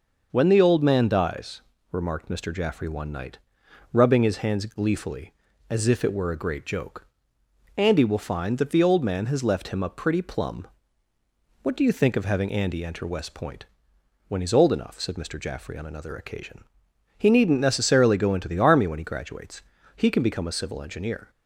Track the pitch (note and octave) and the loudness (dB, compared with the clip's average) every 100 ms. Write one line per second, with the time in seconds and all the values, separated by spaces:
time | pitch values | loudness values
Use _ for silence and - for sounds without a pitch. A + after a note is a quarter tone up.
0 | _ _ _ A#2+ E3 G3 F3+ E3+ D3 C3 | _ _ _ 2 6 6 6 6 4 4
1 | A2+ G2+ E2+ C2+ - - _ _ _ F#2 | 4 2 0 -4 -14 -18 _ _ _ -6
2 | F2 D#2 - F2 - E2+ E2 - E2 D#2 | -4 -6 -6 -8 -8 -6 -6 -6 -8 -8
3 | D2+ C#2+ C2 - _ _ _ - - A#2 | -8 -10 -12 -16 _ _ _ -20 -2 4
4 | B2 B2+ A2+ F#2+ A2 G#2 G#2 - G#2+ G2+ | 6 6 4 0 -4 -4 -6 -4 -2 -2
5 | - C2 F#2 _ _ _ _ A2+ A2 B2 | -4 -10 -14 _ _ _ _ -2 0 2
6 | G#2+ G2+ F2 D#2+ F2+ C#2+ - F#2+ - - | 0 -2 -4 -4 -6 -6 -6 -8 -8 -16
7 | _ _ _ _ _ _ _ - G#3 F#3+ | _ _ _ _ _ _ _ 0 2 4
8 | A2+ G#2 - F2 F2+ B2+ C#3+ E3 F3 F3+ | 4 0 -2 -4 -2 -2 0 2 4 2
9 | A#2 F#2 A#2 C#3+ A#2+ F#2+ - F#2+ F2+ - | 0 -2 -2 -2 0 -2 -4 -6 -6 -4
10 | E3 E3 D#3+ - C#2+ A#1 - _ _ _ | -2 -2 -4 -6 -6 -8 -16 _ _ _
11 | _ _ _ _ _ _ - B3+ C4 - | _ _ _ _ _ _ -6 0 0 2
12 | C3 A2 F#2+ F#2+ G2 G#2 G2 E2+ E2+ E2+ | 2 0 -2 -2 -2 -2 -2 -4 -8 -8
13 | F2 E2+ - - D2+ - - _ _ _ | -8 -8 -10 -12 -12 -12 -20 _ _ _
14 | _ _ _ G2 F2+ A#2 E3 E2 - - | _ _ _ -6 2 4 4 2 -6 -12
15 | - F2 D#2+ D#2 - C2+ - D#2+ D#2 D2+ | -10 -8 -10 -8 -8 -10 -12 -12 -12 -12
16 | D#2 - - - - - _ _ _ _ | -12 -12 -12 -14 -14 -20 _ _ _ _
17 | _ _ G#3 A#3+ G#3 C3+ C3+ - - C3 | _ _ 4 6 4 4 2 0 4 6
18 | A#2+ G2+ G2+ F#2+ F2+ F2 B2+ D#3+ F2+ D#2 | 6 4 2 -2 -4 2 4 6 2 -4
19 | D#2+ C#2 - - - - _ _ _ - | -8 -10 -10 -14 -16 -20 _ _ _ -2
20 | A3+ A3 A2 - E2+ - - C#2+ D2 - | 0 2 0 -2 -6 -6 -8 -10 -12 -8
21 | G#2 G#2+ - _ | -8 -8 -12 _